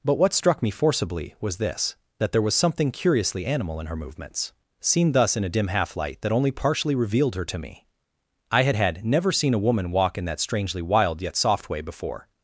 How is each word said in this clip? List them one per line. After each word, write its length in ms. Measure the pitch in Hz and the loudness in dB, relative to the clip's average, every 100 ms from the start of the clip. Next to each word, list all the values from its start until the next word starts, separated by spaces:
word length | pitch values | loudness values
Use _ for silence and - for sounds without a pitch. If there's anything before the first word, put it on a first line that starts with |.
But 140 | 139 135 | 0 2
what 160 | 190 | 4
struck 300 | - 180 160 | 4 2 2
me 80 | 110 | -2
forcibly 640 | - 156 - 90 87 76 - | 2 0 2 -2 -4 -6 -6
was 180 | 107 87 | -6 -2
this, 380 | 104 - - - _ _ | -4 -2 -6 -6 _ _
that 140 | 107 | 0
there 100 | 113 | 2
was 140 | 107 | 2
something 360 | - 170 - 147 | 2 0 2 -2
curiously 540 | - 180 135 95 98 | 2 2 2 0 -4
animal 340 | 87 143 90 80 | -4 -4 -4 -6
in 60 | |
her 100 | 80 | -6
movements, 560 | 80 69 76 76 - - _ _ _ | -6 -8 -12 -10 -8 -8 _ _ _
seen 300 | - 170 170 | -2 2 4
thus 240 | 131 110 | 4 2
in 80 | 113 | 2
a 60 | 95 | 0
dim 180 | 107 98 | 0 0
half 280 | 98 90 85 | -2 -2 -4
light 240 | 76 67 | -6 -4
that 120 | 107 | 0
only 200 | 113 139 | 2 0
partially 440 | 131 139 156 151 135 | 0 -2 0 0 0
revealed 400 | 110 113 143 95 | 2 2 2 0
her 100 | 85 | -6
to 120 | 90 | -8
me. 280 | 58 50 _ _ _ _ _ _ _ | -10 -16 _ _ _ _ _ _ _
I 120 | 120 | 2
had 120 | 131 | 2
had 300 | 135 95 82 | 2 2 0
never 260 | 110 143 185 | 0 2 2
seen 240 | - 143 | 0 2
a 40 | 113 | 2
woman 340 | 107 113 87 | 2 2 0
walk 260 | 92 90 - | 2 2 0
in 60 | |
that 160 | 87 78 | -6 -4
strangely 420 | - 107 98 90 | -2 -2 -2 -4
wild 400 | 85 98 95 80 | 2 4 4 0
yet 140 | 87 - | -4 0
soft 340 | 117 101 - | 0 0 -2
way 100 | 78 | -6
before. 460 | 76 - - 52 - _ | -6 -8 -8 -8 -14 _